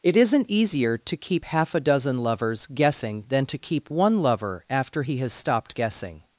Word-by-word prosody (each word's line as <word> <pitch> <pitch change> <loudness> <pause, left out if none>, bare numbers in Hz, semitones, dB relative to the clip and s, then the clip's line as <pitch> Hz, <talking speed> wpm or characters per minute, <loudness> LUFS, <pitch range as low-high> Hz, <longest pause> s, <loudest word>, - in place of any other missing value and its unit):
It 180 +4 +4
isn't 250 +1 +5
easier 150 - +2
to 175 - -5
keep 170 +1 -3
half 160 +2 -1
a 170 - +2
dozen 140 -3 +2
lovers 115 -1 -2
guessing 125 -7 0
than 135 0 +1
to 150 - -6
keep 155 -3 -5
one 195 +5 +3
lover 105 -8 -1
after 135 +3 -1
he 140 -1 -3
has 125 -3 -3
stopped 115 -2 -2
guessing. 100 -8 -6
135 Hz, 190 wpm, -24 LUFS, 115-165 Hz, -, isn't